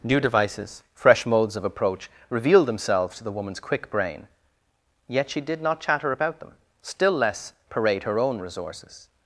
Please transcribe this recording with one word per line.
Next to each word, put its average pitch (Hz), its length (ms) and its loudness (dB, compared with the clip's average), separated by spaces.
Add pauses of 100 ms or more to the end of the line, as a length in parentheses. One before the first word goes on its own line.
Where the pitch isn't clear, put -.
New 131 160 2
devices, 107 640 -2 (100)
fresh - 320 6
modes 110 300 2
of 101 80 -6
approach 95 460 -4 (200)
revealed 143 380 4
themselves 101 500 -2
to - 60 -18
the 110 80 -6
woman's 101 280 -8
quick - 300 -6
brain. 92 380 -4 (800)
Yet 131 220 -2
she 151 120 -4
did 156 200 -6
not 160 180 -2
chatter 147 320 0
about 151 300 -2
them; - 120 -18 (300)
still 190 300 0
less 117 400 -2 (180)
parade 107 340 0
her 107 160 -2
own 123 200 0
resources. 87 680 -12 (180)